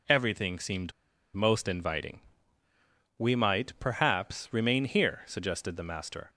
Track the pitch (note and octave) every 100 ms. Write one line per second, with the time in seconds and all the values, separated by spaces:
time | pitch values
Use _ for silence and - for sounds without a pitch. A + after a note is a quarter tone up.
0 | - C#3+ A#2+ G2+ F#2+ F2+ - F#2+ F2+ -
1 | _ _ _ G2 A2 A2 - F2+ E2+ D#2
2 | - - - _ _ _ _ _ _ _
3 | _ _ A#2 B2 G#2+ F#2+ B2+ - C3 -
4 | D3+ F#2 - - - A2+ A2+ C3 C3+ G#3
5 | C3+ - - - F#2+ E2+ - F2 E2+ D#2+
6 | - - -